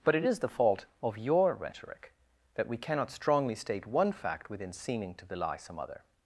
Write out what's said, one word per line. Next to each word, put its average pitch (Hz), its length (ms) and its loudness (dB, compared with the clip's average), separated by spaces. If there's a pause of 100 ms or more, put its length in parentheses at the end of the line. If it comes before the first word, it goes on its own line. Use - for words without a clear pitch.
But 156 120 6
it 156 100 2
is 247 140 2
the 131 80 2
fault 110 380 4 (180)
of 110 140 -2
your 156 360 4
rhetoric - 600 -10 (420)
that - 120 0
we 117 100 -4
cannot 143 340 -2
strongly 139 440 2
state 101 300 -6
one 165 260 2
fact 82 380 -6
within 95 240 -8
seeming 104 420 -4
to - 100 -18
belie 87 320 -2
some 82 220 -12
other. - 240 -8 (220)